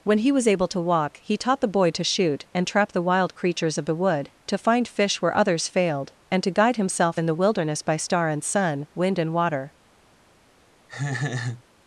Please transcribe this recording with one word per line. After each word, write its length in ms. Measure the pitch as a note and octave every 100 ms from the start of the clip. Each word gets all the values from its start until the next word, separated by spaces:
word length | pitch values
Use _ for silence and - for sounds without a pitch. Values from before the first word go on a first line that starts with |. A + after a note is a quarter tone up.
When 160 | G3 G#3+
he 120 | B3
was 160 | C#4 A#3
able 200 | F#3 F3+
to 120 | F3+
walk, 380 | E3+ E3+ D3 -
he 160 | - G#3
taught 240 | A#3+ C4+
the 160 | A3+ F#3+
boy 140 | F3
to 120 | D#3+
shoot 440 | E3+ - F3 C#3 -
and 100 | -
trap 260 | F3+ G3+ G#3
the 120 | F#3
wild 320 | F3 F#3 F3+
creatures 420 | - F3+ E3 E3 D#3
of 80 |
the 100 | D3+
wood, 360 | D#3+ F#3+ D#3 C#3 _ -
to 100 | G3
find 300 | - A#3+ A#3
fish 340 | - G3+ -
where 140 | E3+
others 320 | - G3+ E3 -
failed, 460 | F#3+ F3 C#3+ C#3 _ _
and 120 | F#3+
to 60 | F#3+
guide 280 | F3 A3+ A3+
himself 440 | F#3+ - E3+ E3
in 80 |
the 80 | E3
wilderness 480 | D#3+ F#3+ G#3+ D#3 D3+
by 160 | - D#3
star 320 | - F3+ E3
and 140 | D3+
sun, 460 | - G#3 F3+ C#3+ D3
wind 240 | - F#3 F#3
and 160 | D#3+
water. 400 | E3 E3+ C#3+ C3+ _ _ _ _ _ _ _ _ _ _ _ _ A#2+ C#3+ C3 C#3 B2 A#2+ A#2 _ _